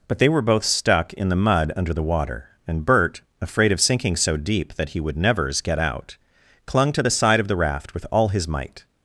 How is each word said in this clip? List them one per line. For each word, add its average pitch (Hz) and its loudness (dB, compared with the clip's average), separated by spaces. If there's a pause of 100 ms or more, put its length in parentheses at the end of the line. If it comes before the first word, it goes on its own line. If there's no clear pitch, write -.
But - -4
they 139 6
were 160 2
both 110 2
stuck - 0
in 95 -2
the 90 2
mud 92 2
under 85 -2
the 78 -2
water, 76 -4 (180)
and 80 -4
Bert, 104 2 (180)
afraid 107 2
of 87 0
sinking 110 0
so 80 -2
deep 82 -4
that - -4
he 85 -4
would 76 -4
nevers 80 0
get 80 -2
out, 76 -6 (480)
clung 139 2
to 143 -2
the 120 0
side 110 2
of 98 -2
the 101 0
raft 73 -2
with 90 -8
all 110 2
his 92 -2
might. 69 -8 (180)